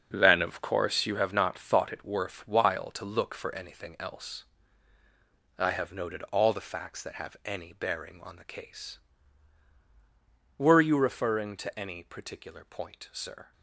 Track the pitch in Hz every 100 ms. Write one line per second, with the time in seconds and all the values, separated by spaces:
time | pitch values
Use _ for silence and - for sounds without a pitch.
0 | _ 98 95 87 85 - - 107 104 -
1 | 110 101 95 104 92 - - 101 - 107
2 | 92 101 92 - - 107 110 95 - -
3 | 101 110 101 - - - 90 - 85 82
4 | 90 - - - - _ _ _ _ _
5 | _ _ _ _ _ - 92 90 87 92
6 | 87 90 - 101 110 98 - 85 90 -
7 | - - - - - 98 85 85 98 82
8 | 80 87 92 90 - - - - - -
9 | _ _ _ _ _ _ _ _ _ _
10 | _ _ _ _ _ - 143 165 156 147
11 | 131 - 117 110 104 101 - - 98 87
12 | 82 - - 98 90 85 - - 85 -
13 | - - 95 - - _